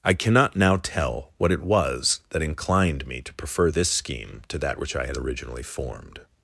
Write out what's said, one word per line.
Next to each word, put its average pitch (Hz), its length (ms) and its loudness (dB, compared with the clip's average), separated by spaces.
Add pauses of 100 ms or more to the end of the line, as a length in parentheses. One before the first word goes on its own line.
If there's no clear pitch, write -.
I 95 120 4
cannot 120 400 4
now 95 220 6
tell 65 600 -4
what 87 140 2
it 87 100 0
was 80 600 2 (100)
that 80 100 0
inclined 78 640 0
me 62 160 -10
to - 140 -14
prefer - 340 2
this 82 240 2
scheme 53 560 -6
to - 100 -6
that 71 200 -2
which - 180 -6
I 64 100 -2
had 65 120 -6
originally 62 460 -6
formed. 52 580 -10 (220)